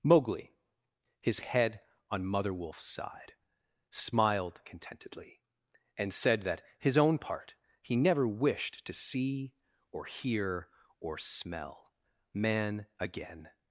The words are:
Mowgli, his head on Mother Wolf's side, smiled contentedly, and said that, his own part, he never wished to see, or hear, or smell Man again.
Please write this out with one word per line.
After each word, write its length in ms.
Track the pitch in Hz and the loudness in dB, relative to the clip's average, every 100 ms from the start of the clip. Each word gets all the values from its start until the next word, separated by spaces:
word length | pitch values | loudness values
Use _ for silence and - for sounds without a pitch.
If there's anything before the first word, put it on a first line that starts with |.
Mowgli, 480 | 147 165 120 90 - _ _ _ _ _ _ _ | 8 6 6 -8 -10 _ _ _ _ _ _ _
his 180 | - 110 | -2 -2
head 420 | - 123 113 107 _ _ _ | 0 2 0 -2 _ _ _
on 160 | 101 | -4
Mother 280 | 95 98 98 | 0 0 0
Wolf's 300 | 90 82 - | -4 -8 -8
side, 500 | - - - - - _ _ _ _ _ _ | -8 -8 -8 -12 -20 _ _ _ _ _ _
smiled 720 | - - 117 107 104 90 - | -2 0 4 4 2 -2 -8
contentedly, 760 | - 90 - - - - - - _ _ _ _ _ - | -16 -14 -14 -16 -16 -16 -16 -20 _ _ _ _ _ -6
and 160 | 101 | 0
said 280 | - 127 110 | 4 4 4
that, 200 | 95 85 - _ | 0 -4 -8 _
his 180 | 143 135 | 2 6
own 220 | 151 160 | 6 4
part, 360 | - 82 - - _ _ | -2 -8 -8 -20 _ _
he 140 | - | -2
never 320 | 120 165 147 120 | 4 4 4 0
wished 560 | 104 139 - - - | 2 2 2 -6 -8
to 80 | - | -6
see, 600 | - - 131 131 139 135 _ _ _ _ | 0 2 2 0 -4 -8 _ _ _ _
or 140 | 78 | -10
hear, 640 | 76 - 131 110 98 90 - _ _ _ | -10 -6 -2 0 -2 -4 -8 _ _ _
or 180 | 80 76 | -8 -4
smell 760 | - - 90 82 73 - _ _ _ _ _ | 0 0 -2 -8 -10 -14 _ _ _ _ _
Man 540 | 101 110 110 107 104 101 _ | -2 0 0 -2 -6 -10 _
again. 520 | 92 - 78 82 80 _ _ | -8 -6 -12 -14 -18 _ _